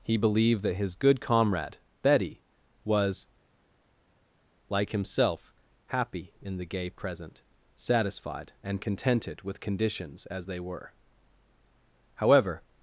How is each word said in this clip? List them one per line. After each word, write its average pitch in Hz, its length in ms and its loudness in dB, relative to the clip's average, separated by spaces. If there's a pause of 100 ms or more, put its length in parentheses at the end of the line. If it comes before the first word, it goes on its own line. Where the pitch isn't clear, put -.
He 113 140 0
believed 110 460 4
that 95 140 0
his 95 180 -4
good 135 260 4
comrade, 104 580 2 (240)
Betty, 113 400 2 (420)
was, 101 420 0 (1400)
like 101 200 0
himself, 101 640 -2 (340)
happy 98 540 -6
in 95 180 -6
the 90 80 -6
gay 90 240 -4
present, 87 520 -10 (340)
satisfied 95 760 -2 (100)
and 98 180 -4
contented 110 600 -2
with 95 180 -8
conditions 95 680 -4
as 92 200 -8
they 90 140 -6
were. 90 340 -10 (1200)
However 107 480 4 (180)